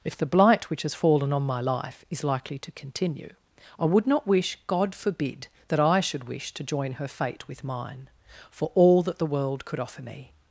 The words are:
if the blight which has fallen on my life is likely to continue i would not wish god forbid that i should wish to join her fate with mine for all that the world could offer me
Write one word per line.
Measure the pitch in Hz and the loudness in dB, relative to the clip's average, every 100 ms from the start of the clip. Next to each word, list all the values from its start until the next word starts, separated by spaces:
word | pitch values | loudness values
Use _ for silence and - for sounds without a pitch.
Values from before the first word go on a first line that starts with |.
if | - - | -10 -6
the | |
blight | 143 180 208 220 - | 0 6 6 4 0
which | 160 | -6
has | 151 | -6
fallen | - 165 151 139 | 0 4 4 2
on | 143 | 0
my | 139 123 | -2 -2
life | 127 127 131 - _ | -2 -4 -6 -14 _
is | 151 | -6
likely | 147 131 - 135 | -2 -4 -6 -12
to | - | -12
continue | - 139 - 180 139 - _ _ _ - - | -14 -14 -4 -4 -4 -12 _ _ _ -20 -2
i | |
would | 160 202 247 | 2 4 4
not | 269 202 | 0 2
wish | 190 180 - - | 2 2 -8 -4
god | 180 196 | -2 -2
forbid | - 208 180 139 127 - _ _ | -2 -4 -2 -6 -6 -20 _ _
that | 151 | 2
i | 151 185 | 4 4
should | - 143 120 | 0 -6 -8
wish | 127 - | -10 -10
to | - | -10
join | 139 143 139 | -6 -4 -4
her | 131 139 | -6 -8
fate | - 131 - - | -4 -6 -6 -14
with | 139 | -10
mine | 135 127 123 131 135 _ _ - - | -8 -8 -10 -14 -20 _ _ -20 -20
for | - 156 | -6 0
all | - 180 180 | 6 8 8
that | 175 - | 2 -2
the | |
world | 160 143 135 135 | -2 0 -2 -4
could | - 143 | -6 -6
offer | 120 - | -6 -10
me | 131 139 131 _ _ | -14 -14 -18 _ _